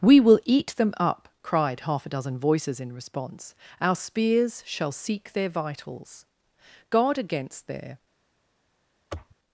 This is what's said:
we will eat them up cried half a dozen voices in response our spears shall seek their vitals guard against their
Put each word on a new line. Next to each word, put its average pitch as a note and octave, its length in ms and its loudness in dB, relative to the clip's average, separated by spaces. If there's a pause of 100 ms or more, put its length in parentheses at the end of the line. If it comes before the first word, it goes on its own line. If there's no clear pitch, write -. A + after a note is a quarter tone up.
we C4+ 180 10
will A3+ 260 8
eat - 320 0
them G#3+ 200 0
up - 320 -2 (140)
cried D3 380 -2
half D3+ 260 -4
a D3 40 -12
dozen C3 280 -6
voices D3 400 -2
in B2+ 120 -12
response - 600 -12 (260)
our F3+ 160 0
spears A3+ 720 -2
shall - 260 -6
seek - 420 -8
their G3 160 -4
vitals D3+ 760 -10 (640)
guard C4 300 2
against D#3+ 480 -8
their - 320 -12 (1500)